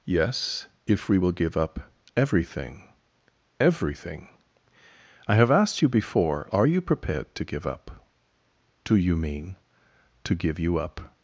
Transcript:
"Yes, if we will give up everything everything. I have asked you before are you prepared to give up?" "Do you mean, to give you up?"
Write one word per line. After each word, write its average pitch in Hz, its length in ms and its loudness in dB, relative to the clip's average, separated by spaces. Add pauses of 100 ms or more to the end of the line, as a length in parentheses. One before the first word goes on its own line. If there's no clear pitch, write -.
"Yes, - 600 -2 (200)
if 104 220 0
we 98 100 4
will 90 160 2
give 82 240 -2
up - 340 -4 (240)
everything 82 720 -2 (760)
everything. 85 680 -2 (1000)
I 107 80 4
have 117 160 6
asked 202 300 2
you 151 80 4
before 87 600 0
are 104 160 4
you 175 160 2
prepared 80 540 -4
to 80 100 -6
give 76 200 -8
up?" - 400 -8 (800)
"Do 110 140 2
you 90 180 2
mean, 78 400 -6 (720)
to 92 100 0
give 82 240 -4
you 85 200 0
up?" 80 340 -10 (120)